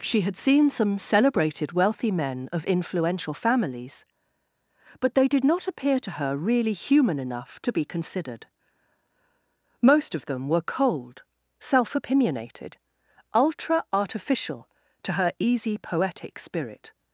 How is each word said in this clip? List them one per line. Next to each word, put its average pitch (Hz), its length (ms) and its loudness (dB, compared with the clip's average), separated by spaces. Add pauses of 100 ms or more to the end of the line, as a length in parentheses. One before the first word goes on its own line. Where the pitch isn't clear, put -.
She - 200 0
had 185 140 -2
seen 285 340 4
some 208 280 0
celebrated 190 760 0
wealthy 202 380 2
men 135 400 -4
of 160 140 -4
influential 180 720 -2
families, 139 680 -2 (960)
but 254 140 0
they 269 140 4
did 269 160 2
not 320 240 2
appear 277 320 0
to - 120 -8
her 139 240 -2
really 220 380 0
human 226 460 2
enough 123 420 -8
to - 100 -2
be 156 140 0
considered. 165 640 -6 (1300)
Most 285 340 6
of 151 100 -6
them 135 240 -4
were 170 120 2
cold, 160 640 -2 (360)
self - 360 0
opinionated, 202 840 -2 (560)
ultra 320 500 2 (100)
artificial 196 760 -4 (360)
to 185 100 -4
her 175 260 0
easy, 226 400 0
poetic - 640 -4
spirit. - 540 -8 (200)